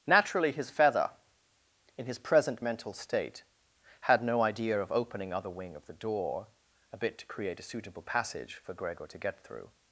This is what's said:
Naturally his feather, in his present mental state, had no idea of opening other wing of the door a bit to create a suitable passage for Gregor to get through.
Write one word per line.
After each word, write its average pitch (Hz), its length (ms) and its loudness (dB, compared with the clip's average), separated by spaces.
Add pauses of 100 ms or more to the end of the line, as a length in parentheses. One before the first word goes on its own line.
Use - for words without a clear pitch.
Naturally 175 440 6
his 139 180 -6
feather, 131 420 4 (840)
in 123 80 -10
his 120 140 -6
present 143 440 4
mental 117 320 -4
state, - 500 -4 (580)
had 120 220 6
no 117 180 2
idea 110 400 2
of 92 100 -4
opening 101 420 -2
other 95 160 -4
wing 90 260 -10
of 76 120 -14
the 90 60 -16
door 95 540 -4 (460)
a - 40 -14
bit 113 220 -4
to - 60 -16
create 95 340 -6
a - 40 -16
suitable 101 400 -12
passage - 520 -6
for - 180 -14
Gregor 85 340 -8
to 78 120 -18
get 95 260 -6
through. - 260 -14 (220)